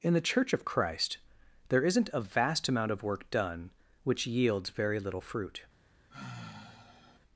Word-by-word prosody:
In 170 +1 +3
the 170 - +5
Church 250 +10 +2
of - - +1
Christ 445 0 0 0.5
there 130 0 +5
isn't 215 +6 +4
a - - -1
vast 120 +10 +1
amount 115 -4 +1
of 105 -1 -4
work 100 -2 -4
done 90 -3 -2 0.3
which - - +1
yields 115 -5 +1
very 105 -1 -1
little 95 -2 -5
fruit. - - -7
115 Hz, 145 wpm, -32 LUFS, 100-160 Hz, 0.5 s, the